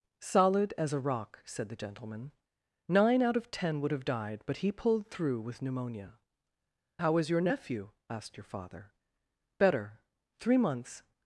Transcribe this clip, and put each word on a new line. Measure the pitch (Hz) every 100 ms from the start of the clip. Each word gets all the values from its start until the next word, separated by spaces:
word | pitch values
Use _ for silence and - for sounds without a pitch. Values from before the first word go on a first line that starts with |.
| _ _
"'Solid | - 202 190 196 202 -
as | 156
a | 139
rock,' | 135 123 104 -
said | - - 107
the |
gentleman; | 113 104 101 110 107 135 _ _ _ _ _ -
'nine | 190 220 254
out | 240 240
of | -
ten | - 175 151
would | 143
have | 143
died, | 131 120 107 107 -
but | 139
he | 196
pulled | - 233 220 208
through | - 156 120
with | 110 117
pneumonia.' | 131 127 123 110 92 - _ _ _ _ _ _ _ -
"'How | 170 165
is | 151
your | 170
nephew?' | 180 277 - 113 98 _ _
asked | 113 -
your | -
father. | - 104 90 92 101 _ _ _ _ _ _ _
"'Better. | 196 123 104 - _ _ _ _
Three | 220 254
months | 202 127 - - _ _